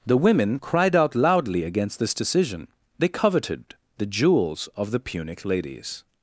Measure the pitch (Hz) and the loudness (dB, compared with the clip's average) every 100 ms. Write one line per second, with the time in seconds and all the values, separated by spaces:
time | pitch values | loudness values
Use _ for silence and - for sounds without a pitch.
0 | - 127 190 196 101 135 - 170 190 175 | 2 4 6 4 2 -2 -2 0 4 4
1 | 151 117 151 180 123 87 82 98 101 - | 2 2 4 2 0 -4 -2 -2 -2 -2
2 | 110 - 113 175 156 87 67 _ _ - | -4 -2 0 0 0 -6 -12 _ _ -4
3 | 175 - 208 180 - 71 - - _ - | -4 2 2 2 -2 -8 -10 -20 _ -8
4 | 101 101 156 160 85 78 - - 104 123 | -6 0 2 4 0 -4 -10 -8 -4 -4
5 | - 87 80 87 98 92 73 65 - - | -6 -10 -8 -10 -2 -2 -4 -12 -14 -14
6 | _ _ | _ _